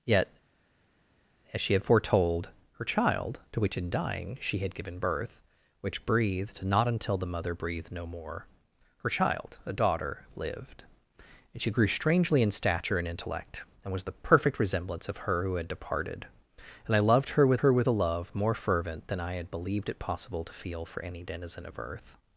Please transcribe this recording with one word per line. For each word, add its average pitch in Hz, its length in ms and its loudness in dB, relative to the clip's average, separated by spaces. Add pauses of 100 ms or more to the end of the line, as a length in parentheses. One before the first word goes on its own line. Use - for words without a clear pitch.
Yet, 104 260 4 (1200)
as - 80 -4
she - 120 0
had 98 120 4
foretold, 90 640 4 (240)
her - 120 -10
child, - 560 0 (120)
to 113 80 0
which 98 160 0
in 90 120 -4
dying 92 520 -4
she - 180 -2
had 95 160 -4
given 90 240 -8
birth, 87 420 -2 (400)
which - 240 -6
breathed 107 580 0
not 101 260 4
until 110 280 0
the 92 100 -2
mother 87 280 -4
breathed 85 380 -6
no 85 120 -8
more, 85 420 -10 (520)
her 120 100 -4
child, - 560 -2
a - 80 -6
daughter, 87 600 -2
lived. - 500 -8 (680)
And - 100 -8
she - 80 2
grew 107 160 6
strangely 160 560 4
in 104 80 4
stature 90 480 0
and 85 80 -2
intellect, 85 560 -8 (220)
and 95 80 -4
was 92 100 -4
the - 100 -8
perfect - 460 2
resemblance 92 500 -2
of - 100 -8
her 90 240 -2
who 95 120 -2
had 85 140 -4
departed, 85 580 -6 (600)
and 110 80 2
I 104 60 6
loved 117 300 4
her 147 160 6
with 127 140 4
her 135 160 6
with 123 140 4
a 120 100 2
love 85 380 0
more 104 180 0
fervent 87 540 -2
than 95 120 -2
I 87 160 -4
had 85 160 -8
believed 95 380 -4
it - 100 -8
possible 85 460 -4
to - 80 -12
feel 85 320 -8
for - 180 -8
any 87 220 -8
denizen 85 400 -8
of 85 140 -12
earth. - 360 -10 (220)